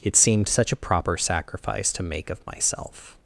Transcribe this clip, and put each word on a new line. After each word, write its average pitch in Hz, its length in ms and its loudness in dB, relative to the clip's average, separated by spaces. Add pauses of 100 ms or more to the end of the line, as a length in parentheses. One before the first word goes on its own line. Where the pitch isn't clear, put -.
It - 140 -2
seemed 107 320 6
such - 240 2
a - 40 0
proper 87 400 0
sacrifice - 760 -4
to - 100 -6
make 78 260 -6
of - 180 -8
myself. - 760 -6